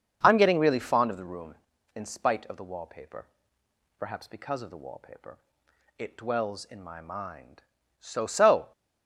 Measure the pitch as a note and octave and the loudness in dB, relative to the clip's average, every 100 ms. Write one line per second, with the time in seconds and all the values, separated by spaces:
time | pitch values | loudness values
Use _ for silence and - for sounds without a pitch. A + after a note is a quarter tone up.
0 | _ _ F3 A3 G3 E3+ D#3 B2+ - B2 | _ _ 6 8 6 6 4 4 2 2
1 | A#2+ F#2+ F2 F2 D#2+ D2+ _ _ _ A2 | 2 -2 -10 -12 -12 -18 _ _ _ -14
2 | G#2 - B2+ A2 - F#2 F#2 F2+ E2+ - | -12 -2 -2 -2 -6 -14 -12 -12 -12 -16
3 | C2 - - _ _ _ _ _ _ _ | -16 -16 -18 _ _ _ _ _ _ _
4 | G#2 G#2 - F#2 - C#3 G#2+ E2+ C2+ - | -10 -10 -12 -16 -8 -8 -8 -14 -14 -16
5 | - - - - _ _ _ _ _ _ | -18 -20 -20 -20 _ _ _ _ _ _
6 | A2+ - A2+ A#2+ G#2+ G2+ - A2 F2 E2+ | -12 -10 -4 -2 -2 -6 -14 -16 -14 -14
7 | E2 F#2+ F#2+ D2+ B1 D2 _ _ _ _ | -10 -10 -10 -12 -20 -20 _ _ _ _
8 | - A#2+ A2 - G#3+ G2+ - _ _ _ | -8 -4 -4 6 8 8 0 _ _ _